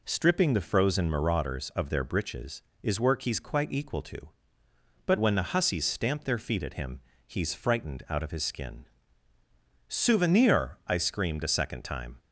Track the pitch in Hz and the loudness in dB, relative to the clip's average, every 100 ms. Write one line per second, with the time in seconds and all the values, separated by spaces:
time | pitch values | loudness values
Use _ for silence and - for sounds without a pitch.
0 | - - 160 175 165 113 - 98 98 92 | -8 2 2 4 4 4 4 4 4 4
1 | 82 76 80 85 69 65 - - 73 73 | 2 2 2 2 0 -4 -4 -4 0 -2
2 | 65 92 - 65 58 - _ _ 113 101 | 0 -2 -2 -10 -10 -14 _ _ -4 2
3 | 127 135 127 107 - 147 147 135 - 76 | 2 2 -2 -4 -2 -4 -2 -4 -4 -6
4 | - - - _ _ _ _ _ _ _ | -6 -12 -14 _ _ _ _ _ _ _
5 | - 185 107 101 - 185 - 82 - - | 0 2 4 2 0 0 0 -2 -4 -2
6 | 117 147 - 117 - 104 76 - 65 64 | -4 -2 -4 -4 -2 -2 -2 -6 -8 -8
7 | _ _ _ 95 82 - 127 117 78 67 | _ _ _ -4 -4 -2 0 0 -2 -10
8 | - 76 76 80 - - 65 58 - _ | -4 -4 -2 -6 -6 -6 -10 -10 -18 _
9 | _ _ _ _ _ _ _ _ _ - | _ _ _ _ _ _ _ _ _ -2
10 | - 220 170 190 247 107 65 - - 90 | 2 4 6 6 6 4 2 -10 -2 0
11 | - - 90 78 73 - 71 64 - 65 | 0 -2 -2 -2 -2 -2 -4 -6 -8 -8
12 | 60 55 _ | -8 -14 _